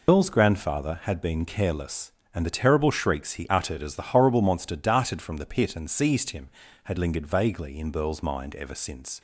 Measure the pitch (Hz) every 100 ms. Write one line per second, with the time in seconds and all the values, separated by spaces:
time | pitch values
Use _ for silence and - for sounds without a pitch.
0 | - 190 185 - 104 98 - 73 73 82
1 | - 87 85 80 - - 95 76 69 -
2 | - _ _ - 82 - 127 147 147 -
3 | - 76 - - 85 92 - 76 73 -
4 | - 127 131 120 98 87 - 78 110 120
5 | 123 85 - 78 73 - 110 - 78 -
6 | 147 135 - 80 67 _ - _ - 90
7 | 87 80 73 95 113 92 76 71 78 78
8 | 78 76 78 67 69 71 69 67 - 67
9 | 64 -